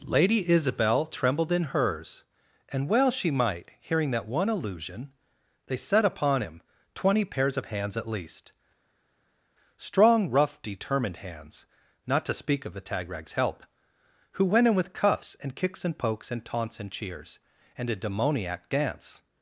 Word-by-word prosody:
Lady 190 +1 +3
Isabel 140 -6 +3
trembled 155 +2 0
in 175 -1 +2
hers; 135 - -2 0.5
and 135 +1 -2
well 255 +4 +5
she 240 -9 +1
might, 120 - 0
hearing 160 -3 0
that 115 -4 -2
one 165 - 0
allusion. 105 - -5 0.5
They 130 - -2
set 210 - +4
upon 140 -8 +2
him, 85 -7 -7 0.3
twenty 200 +2 +3
pairs 135 -3 0
of 135 - -2
hands 100 0 -4
at 115 - -4
least, 100 -7 -7 1.2
strong, 215 -1 +5
rough, 145 +2 +2
determined 105 -1 -3
hands; 80 -5 -11 0.4
not - - +1
to - - -1
speak 140 -1 -1
of - - -8
the 100 - -9
tagrag's 90 -4 -6
help, - - -1 0.7
who 195 - +2
went 225 +6 +6
in 225 - +5
with 185 0 0
cuffs, 205 0 +1
and 135 -3 -8
kicks, 185 +2 -3
and 165 -3 -1
pokes, 110 +1 -3
and 120 -2 -5
taunts, 115 -1 -4
and 100 -1 -8
cheers, 95 -3 -8 0.4
and 120 0 -5
a 115 - +1
demoniac 100 - -2
dance. 140 +1 -2
135 Hz, 160 wpm, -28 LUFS, 105-175 Hz, 1.2 s, went